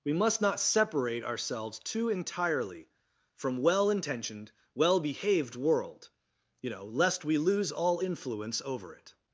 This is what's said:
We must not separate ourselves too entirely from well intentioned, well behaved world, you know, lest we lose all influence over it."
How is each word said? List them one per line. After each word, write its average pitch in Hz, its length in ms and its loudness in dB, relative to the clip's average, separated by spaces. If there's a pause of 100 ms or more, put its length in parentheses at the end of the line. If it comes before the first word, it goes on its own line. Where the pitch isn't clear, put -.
We 147 100 0
must 214 280 2
not 196 180 2
separate 127 640 2
ourselves 113 560 -6
too 226 300 -2
entirely 156 800 -2 (460)
from 127 260 -2
well 190 280 6
intentioned, 113 600 -4 (220)
well 175 260 4
behaved 151 560 0
world, 123 540 0 (520)
you 127 80 -4
know, 98 160 -8
lest 151 400 0
we 151 120 2
lose 185 340 2
all 175 280 0
influence 117 680 -4
over 123 300 -6
it." - 200 -20 (200)